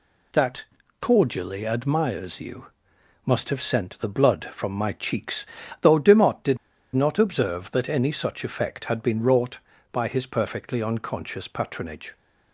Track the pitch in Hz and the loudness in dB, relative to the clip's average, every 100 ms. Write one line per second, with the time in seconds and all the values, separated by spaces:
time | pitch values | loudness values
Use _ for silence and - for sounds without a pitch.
0 | _ _ _ - 131 - - _ _ _ | _ _ _ 0 0 -4 -18 _ _ _
1 | - 240 131 - 92 98 107 117 131 156 | 2 4 4 0 -6 -6 -4 -2 0 0
2 | 147 87 90 - 82 - - _ _ _ | 0 -4 -8 -10 -12 -12 -18 _ _ _
3 | _ _ - 123 - 139 - 120 92 - | _ _ 0 0 0 -6 -2 -2 -2 -8
4 | 107 104 135 90 - - 101 98 107 - | -6 2 4 2 -8 -8 -6 -2 -4 -4
5 | - 113 - - - - - - 139 156 | -6 -6 -6 -10 -10 -18 -18 4 6 8
6 | 147 214 175 - - 131 _ _ _ 131 | 8 8 6 2 -2 -2 _ _ _ 0
7 | 147 170 214 - 104 87 92 131 123 143 | 2 2 0 2 0 -2 -2 -2 0 0
8 | 117 - 117 - 120 - 110 - - 113 | 0 -2 -6 -6 -10 -4 -6 -6 -6 -2
9 | 120 110 120 127 123 - _ _ _ 123 | 0 0 2 2 2 -10 _ _ _ -4
10 | 117 131 127 123 101 104 - 123 110 113 | -2 -4 -2 -2 -2 -6 -6 -4 -2 -4
11 | - 98 90 95 - - - - 82 76 | -4 -8 -8 -10 -10 -6 -6 -6 -10 -10
12 | - - _ _ _ | -14 -18 _ _ _